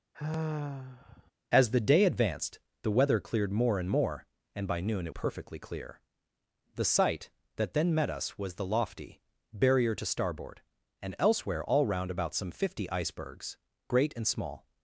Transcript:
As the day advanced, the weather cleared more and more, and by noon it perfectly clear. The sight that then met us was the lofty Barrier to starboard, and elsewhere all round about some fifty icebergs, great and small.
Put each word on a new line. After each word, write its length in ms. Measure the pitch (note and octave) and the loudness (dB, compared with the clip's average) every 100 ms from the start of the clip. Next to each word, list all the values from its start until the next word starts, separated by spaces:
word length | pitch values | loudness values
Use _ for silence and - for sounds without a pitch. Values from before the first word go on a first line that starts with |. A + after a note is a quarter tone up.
| _ - D3+ D#3+ D#3+ D3+ D3 C#3 C3 B2 - - _ _ _ | _ -8 -6 -2 -2 -4 -4 -6 -10 -16 -20 -20 _ _ _
As 160 | C3 A#2+ | 4 4
the 120 | B2 | 2
day 240 | G#2+ D#3+ | 4 6
advanced, 560 | G3+ A2 G#2 D2 - - _ _ | 6 4 0 0 -8 -12 _ _
the 100 | A2+ | 0
weather 300 | G#2 C3+ A2 | 4 4 2
cleared 320 | - A2+ G2+ | 0 0 0
more 260 | G#2 A#2+ G2 | 2 2 2
and 120 | F2+ | 0
more, 340 | C3 G#2+ D2 - _ _ | 0 0 -4 -12 _ _
and 120 | G2+ G2 | -6 -2
by 140 | F2 | -2
noon 240 | F#2+ G#2 | 0 -2
it 80 | E2+ | -4
perfectly 500 | - - - - D#2+ | -4 -4 -4 -10 -12
clear. 440 | - D#2+ B1 - _ _ _ _ _ _ _ | -8 -8 -8 -16 _ _ _ _ _ _ _
The 100 | - | -4
sight 460 | A2 - F3 E2 - _ _ | 0 2 2 0 -8 _ _
that 180 | - G#2+ | -4 -2
then 220 | D3 F3 | 0 2
met 160 | D#3 A#2+ | 2 0
us 260 | C#2+ - - | -2 -8 -6
was 200 | G2 E2+ | -6 -4
the 100 | F#2+ | 0
lofty 560 | A2 A#2 - D2 - _ _ _ | 0 0 -6 -14 -16 _ _ _
Barrier 420 | G#2 C3 C3 A#2 | 2 4 4 2
to 120 | G#2+ A2+ | 0 -4
starboard, 540 | - F#2+ D#2+ C#2+ - _ _ _ _ | -2 -2 -4 -10 -12 _ _ _ _
and 140 | F#2+ - | -8 2
elsewhere 440 | F#3 A3+ G3+ D#2+ | 2 2 0 -4
all 220 | - C3+ B2 | 2 2 2
round 240 | F#2 F2+ | 0 -2
about 240 | F2+ E2 | -2 -2
some 160 | - F#2+ | -4 -6
fifty 400 | - G3 - F#2+ | -4 -4 -2 -4
icebergs, 680 | F#2 F2 - C#2 - - - _ _ _ | -2 -4 -6 -12 -12 -14 -14 _ _ _
great 260 | B2 D3 A#2 | 2 2 -2
and 100 | G#2+ | -4
small. 400 | - D#2+ D2 _ _ | -4 -6 -8 _ _